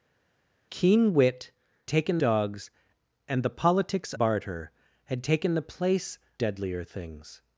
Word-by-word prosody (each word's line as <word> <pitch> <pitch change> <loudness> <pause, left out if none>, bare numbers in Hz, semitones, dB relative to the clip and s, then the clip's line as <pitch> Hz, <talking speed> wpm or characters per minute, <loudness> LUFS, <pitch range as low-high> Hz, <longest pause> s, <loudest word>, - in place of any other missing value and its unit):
Keen 210 +2 +4
wit, 125 -3 +3 0.4
taken 155 +5 +1
dogs, 105 -7 0 0.6
and 130 -2 -1
the 125 - +1
politics 185 +2 0
barter 100 -8 -2 0.3
had 125 -1 -5
taken 155 +4 +1
the 160 - 0
place 190 +2 -2 0.2
deadlier 100 -6 -3
things. 80 -4 -13
130 Hz, 110 wpm, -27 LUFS, -, 0.6 s, Keen